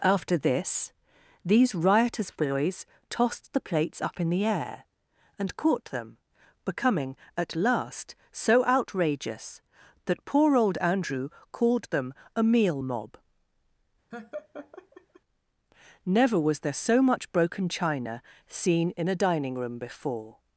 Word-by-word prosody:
After 190 Hz, -2 st, +3 dB
this, 155 Hz, -, -1 dB, 0.5 s
these 220 Hz, +4 st, +5 dB
riotous 210 Hz, +5 st, +3 dB
boys 150 Hz, +5 st, -2 dB, 0.2 s
tossed 240 Hz, 0 st, -1 dB
the 275 Hz, -, +1 dB
plates 160 Hz, -2 st, -2 dB
up -, -, -4 dB
in 170 Hz, -1 st, 0 dB
the 180 Hz, +3 st, +1 dB
air, 220 Hz, -1 st, -3 dB, 0.5 s
and 200 Hz, -3 st, -4 dB
caught 315 Hz, -, +1 dB
them, -, -, -8 dB, 0.5 s
becoming, 150 Hz, -, 0 dB, 0.2 s
at 175 Hz, -1 st, -3 dB
last, 230 Hz, +10 st, -1 dB, 0.2 s
so 245 Hz, +3 st, +4 dB
outrageous, 160 Hz, -, -1 dB, 0.4 s
that 180 Hz, -, -2 dB
poor 290 Hz, 0 st, +4 dB
old 210 Hz, -9 st, +3 dB
Andrew 170 Hz, -7 st, -1 dB, 0.2 s
called 235 Hz, -1 st, +2 dB
them 130 Hz, 0 st, -2 dB, 0.2 s
a 225 Hz, -, +1 dB
"meal 220 Hz, -10 st, +4 dB
mob." 120 Hz, -5 st, -6 dB, 2.9 s
Never 210 Hz, 0 st, +4 dB
was 150 Hz, -1 st, +1 dB
there 145 Hz, -2 st, -4 dB
so 235 Hz, -, +3 dB
much 255 Hz, -2 st, +2 dB
broken 175 Hz, +1 st, +1 dB
china 135 Hz, -10 st, -3 dB, 0.3 s
seen 170 Hz, -1 st, +1 dB
in 165 Hz, 0 st, -2 dB
a 190 Hz, -1 st, -1 dB
dining 155 Hz, -9 st, +1 dB
room 120 Hz, -1 st, -6 dB
before! 115 Hz, -2 st, -8 dB
175 Hz, 125 wpm, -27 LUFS, 145-225 Hz, 2.9 s, these